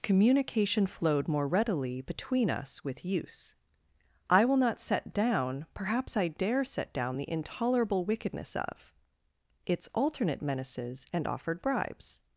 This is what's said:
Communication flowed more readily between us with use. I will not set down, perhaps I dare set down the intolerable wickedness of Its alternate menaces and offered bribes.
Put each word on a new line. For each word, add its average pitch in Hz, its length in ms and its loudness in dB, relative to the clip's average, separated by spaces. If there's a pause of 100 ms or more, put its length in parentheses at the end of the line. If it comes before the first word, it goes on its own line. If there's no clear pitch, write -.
Communication 208 840 4
flowed 151 400 2
more 147 200 2
readily 139 540 0
between 233 500 0
us - 340 -4
with 135 200 -6
use. - 520 -6 (720)
I 196 160 8
will 269 100 4
not 254 240 4
set - 320 -2
down, 160 640 0
perhaps 214 420 -2
I 185 120 2
dare 220 360 0
set - 300 -6
down 127 240 -2
the 139 120 -4
intolerable 208 760 0
wickedness - 520 -4
of - 380 -6 (720)
Its - 280 -2
alternate 247 460 0
menaces 131 720 -4
and 165 140 -2
offered 165 340 -4
bribes. - 600 -4 (160)